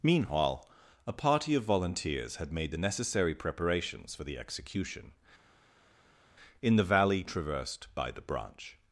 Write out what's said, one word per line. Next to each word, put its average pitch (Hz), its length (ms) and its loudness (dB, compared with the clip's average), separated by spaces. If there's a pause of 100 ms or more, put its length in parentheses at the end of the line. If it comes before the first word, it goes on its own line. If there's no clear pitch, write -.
Meanwhile 78 640 2 (400)
a 120 60 -6
party 151 420 2
of 127 100 2
volunteers 87 720 0
had 76 160 -8
made 80 200 -4
the 80 80 -6
necessary 95 580 0
preparations 85 800 -4
for - 100 -12
the 71 140 -8
execution, - 760 -8 (1500)
in 113 140 6
the 104 80 8
valley 98 400 6
traversed 73 720 -6
by 64 160 -4
the - 100 -14
branch. - 560 -8 (140)